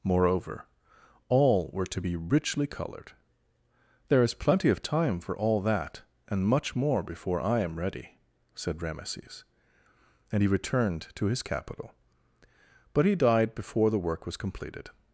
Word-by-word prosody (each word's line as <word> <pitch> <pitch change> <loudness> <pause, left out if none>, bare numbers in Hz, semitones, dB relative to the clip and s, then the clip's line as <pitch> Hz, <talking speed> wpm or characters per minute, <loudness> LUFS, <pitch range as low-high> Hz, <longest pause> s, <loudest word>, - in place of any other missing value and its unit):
Moreover, 90 -1 +1 0.6
all 125 - +5
were 95 0 -2
to 95 0 -5
be 90 -1 -3
richly 145 - +1
colored. - - -10 1.0
"There 130 -4 +6
is 120 0 +2
plenty 190 0 +3
of - - +3
time 150 - 0
for - - -6
all 110 0 +2
that 105 -9 -2 0.3
and 95 -1 -1
much 130 +3 +1
more 130 - +1
before 85 +1 -4
I 115 +4 +1
am 85 -4 -4
ready," 90 -8 -6 0.4
said 80 - -5
Rameses, 80 -2 -8 0.9
and 105 -1 +1
he 100 - +5
returned 100 - 0
to - - -2
his - - 0
capital. - - -8 1.0
But 145 - +4
he 200 +1 +5
died 115 - +4
before 110 0 +1
the 110 - +1
work 85 -3 -4
was - - -6
completed. - - -9
105 Hz, 150 wpm, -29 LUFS, 90-125 Hz, 1.0 s, There